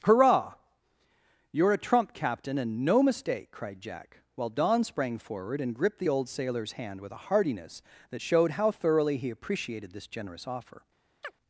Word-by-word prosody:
"Hurrah! 250 +5 +7 1.0
You're 195 +5 +4
a - - +2
trump, 240 -2 +2
captain, 135 +4 -3
and 120 -2 -3
no 200 - +6
mistake!" 270 -4 0
cried 100 -2 -10
Jack, - - -14
while 115 - -4
Don 225 - +3
sprang 130 - -4
forward 115 +7 -7
and 120 -4 -4
gripped 205 - 0
the 180 -4 0
old 135 -4 +1
sailor's 125 -5 -4
hand 100 -6 -10
with 100 - -13
a - - -15
heartiness 205 +1 0 0.3
that - - -9
showed 165 -2 +3
how 215 +3 +2
thoroughly 155 -6 +2
he 130 -2 -5
appreciated 115 - -6
this 105 -1 -13
generous 100 -1 -10
offer. 125 -1 -10
135 Hz, 165 wpm, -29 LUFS, 115-190 Hz, 1.0 s, Hurrah